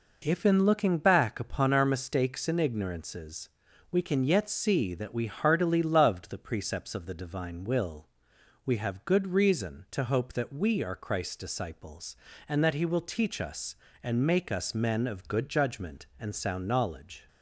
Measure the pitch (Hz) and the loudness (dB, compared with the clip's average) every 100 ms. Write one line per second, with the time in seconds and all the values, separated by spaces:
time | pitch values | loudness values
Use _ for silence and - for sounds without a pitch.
0 | _ _ 143 175 208 190 196 208 196 170 | _ _ -2 2 4 6 6 4 2 4
1 | 190 175 123 - - - 135 139 139 131 | 6 6 4 -2 -6 0 4 4 4 2
2 | - 139 127 127 - 170 151 110 95 85 | 0 0 0 -2 -2 0 0 0 -4 -4
3 | - 90 78 76 - _ _ _ _ 180 | -8 -12 -12 -14 -16 _ _ _ _ -2
4 | 175 139 131 190 208 - - 185 98 87 | 0 0 4 2 2 -4 0 2 0 -4
5 | 107 117 110 - 151 160 170 170 160 160 | -6 -4 -4 0 2 4 2 2 4 6
6 | 135 90 - 98 - 107 - 92 - 101 | 6 4 -8 -12 -4 -4 -2 -6 -6 -10
7 | 85 87 90 95 87 85 98 127 90 76 | -8 -10 -8 -8 -8 -8 -2 0 -2 -6
8 | - _ _ _ _ _ - 117 107 95 | -18 _ _ _ _ _ -4 -2 -2 -6
9 | - 196 196 185 202 160 90 71 - - | 0 0 2 2 4 2 -4 -10 -8 -4
10 | 120 131 127 - 120 139 214 214 95 90 | 0 0 0 -6 -6 -2 -2 0 -4 -8
11 | - 98 87 - 90 - 85 80 78 80 | -4 -4 -4 -10 -10 -8 -8 -10 -16 -14
12 | - - - - - 147 160 147 165 170 | -16 -18 -20 -20 -4 2 2 2 -2 -2
13 | 165 - 220 - 76 - - - _ _ | -2 -2 -2 -2 -8 -8 -12 -14 _ _
14 | 123 120 143 180 180 92 - 110 113 110 | -2 0 2 0 0 -4 -4 -2 0 0
15 | 123 98 - 107 139 156 135 - 87 73 | -2 -4 -2 -2 0 0 0 -2 -10 -10
16 | - - 110 - 104 92 92 127 107 80 | -20 -10 -8 -4 -4 -4 0 0 0 -4
17 | 78 - - _ | -16 -20 -20 _